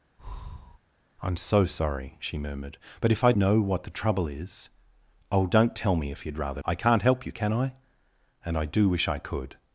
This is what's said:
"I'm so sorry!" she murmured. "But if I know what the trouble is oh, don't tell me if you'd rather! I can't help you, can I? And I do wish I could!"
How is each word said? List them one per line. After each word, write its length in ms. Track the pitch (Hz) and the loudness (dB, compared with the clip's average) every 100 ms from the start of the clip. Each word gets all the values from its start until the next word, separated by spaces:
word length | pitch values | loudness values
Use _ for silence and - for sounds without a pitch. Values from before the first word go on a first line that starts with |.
| _ _ - - - - - - _ _ _ _ | _ _ -14 -12 -12 -16 -18 -20 _ _ _ _
"I'm 140 | 95 87 | -4 -4
so 300 | - 104 90 | 2 2 2
sorry!" 500 | - 78 69 65 - | 0 -2 -2 -8 -10
she 200 | - 76 | -8 -6
murmured. 400 | 73 71 69 - - - | -6 -6 -10 -14 -20 -2
"But 100 | 113 | 0
if 120 | 110 | 4
I 80 | 123 117 | 4 4
know 240 | 98 110 | 4 4
what 240 | 98 95 | 2 -2
the 60 | - | -4
trouble 360 | - 110 95 80 | -4 -2 0 -2
is 440 | 71 90 - - _ _ _ _ _ _ | -4 -10 -12 -16 _ _ _ _ _ _
oh, 160 | 98 92 | 0 4
don't 300 | 110 117 - | 4 4 2
tell 220 | - 85 | 0 0
me 120 | 71 | -2
if 160 | 71 78 | -6 -8
you'd 120 | 76 | -4
rather! 240 | 71 71 | -6 -4
I 100 | 78 | -4
can't 280 | 85 120 113 | 0 2 4
help 240 | 117 127 - | 4 0 -4
you, 60 | |
can 200 | - 107 | -4 -2
I? 220 | 110 135 - _ _ _ _ _ _ 85 | 0 -2 -6 _ _ _ _ _ _ -4
And 100 | 80 | -2
I 80 | |
do 240 | 76 104 101 | 0 2 4
wish 200 | 87 - | 2 0
I 100 | 73 | -4
could!" 380 | - 76 65 - _ | -4 -8 -8 -16 _